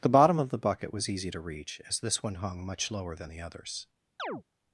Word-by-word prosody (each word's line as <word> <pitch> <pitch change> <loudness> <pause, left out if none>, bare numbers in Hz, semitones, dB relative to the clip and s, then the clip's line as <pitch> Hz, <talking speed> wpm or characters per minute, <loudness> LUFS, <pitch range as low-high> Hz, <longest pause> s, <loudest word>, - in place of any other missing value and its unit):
The - - +5
bottom 150 +6 +10
of 140 -3 +2
the - - -1
bucket 100 -2 0
was 105 -2 -1
easy 95 -2 -3
to 85 - -7
reach, 75 -3 -8
as - - +2
this - - +1
one 100 -5 -4
hung 90 -3 -5
much 95 -1 -1
lower 95 -6 -6
than 80 0 -11
the 80 +1 -12
others. 85 - -8
95 Hz, 230 wpm, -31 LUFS, 85-105 Hz, -, bottom